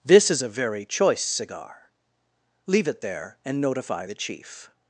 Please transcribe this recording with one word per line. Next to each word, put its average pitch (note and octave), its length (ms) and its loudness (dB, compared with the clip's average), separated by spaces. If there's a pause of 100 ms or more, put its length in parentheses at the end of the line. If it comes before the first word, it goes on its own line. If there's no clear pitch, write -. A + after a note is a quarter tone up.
"This F#3+ 280 8
is C3+ 100 0
a B2 80 -6
very G#2+ 380 -4
choice E3+ 400 2
cigar." - 640 -10 (760)
"Leave F#3 220 2
it C3+ 140 -4
there, F#2 420 -8
and C#3 160 -4
notify B2+ 460 -2
the G2 100 -10
chief." - 560 -12 (200)